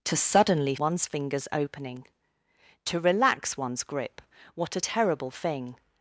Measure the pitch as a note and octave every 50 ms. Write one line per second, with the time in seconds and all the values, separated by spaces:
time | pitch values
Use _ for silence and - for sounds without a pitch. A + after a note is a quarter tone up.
0 | _ - E3+ D3+ - - - G3 G#3 - F#3 D3+ C#3+ C#3 C3+ C3 D3 D#3 E3+ F3
1 | - - - D3 C#3+ C#3 C#3 C#3 - - - D3+ D3 C#3+ - D3 C#3 B2+ B2 B2+
2 | B2+ - _ _ _ _ _ _ _ _ _ _ _ - _ _ _ - - E3+
3 | E3 F3 F#3 G#3 C4 C4 - - - - - - C3+ B2 B2 B2 - - D3 C#3+
4 | A#2+ - _ - - _ _ - - - _ - E3+ - - F#3 - - - A3
5 | A3+ F#3+ D#3 C#3+ C3+ C3 - - - F3 D3+ C3+ B2+ B2 B2 _ _ _ _ _